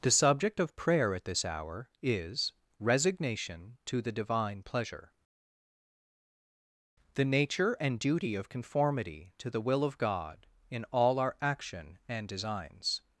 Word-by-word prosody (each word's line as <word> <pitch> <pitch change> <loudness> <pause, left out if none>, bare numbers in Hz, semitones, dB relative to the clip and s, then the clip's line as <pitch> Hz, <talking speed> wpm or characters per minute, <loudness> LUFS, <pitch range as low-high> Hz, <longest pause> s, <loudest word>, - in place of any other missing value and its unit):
The 130 - +3
subject 145 - +6
of 175 -4 0
prayer 165 - +3
at 90 0 -7
this 95 0 +1
hour 80 +7 -7
is 105 - 0 0.3
Resignation 120 - +1
to 125 -2 -1
the 120 - -4
divine 110 -2 -2
pleasure. 120 +2 -5 2.0
The 135 - +3
nature 145 - +3
and 135 -6 0
duty 140 -1 +1
of 95 -1 -5
conformity 120 - -1
to 125 - -7
the 115 - -2
will 130 +4 +2
of 140 -2 -1
God 100 -4 -3 0.2
in 115 -3 -6
all 125 +1 +4
our 130 0 +1
action 95 - -4
and 110 -3 -5
designs. 100 -4 -3
120 Hz, 135 wpm, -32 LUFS, 100-140 Hz, 2.0 s, subject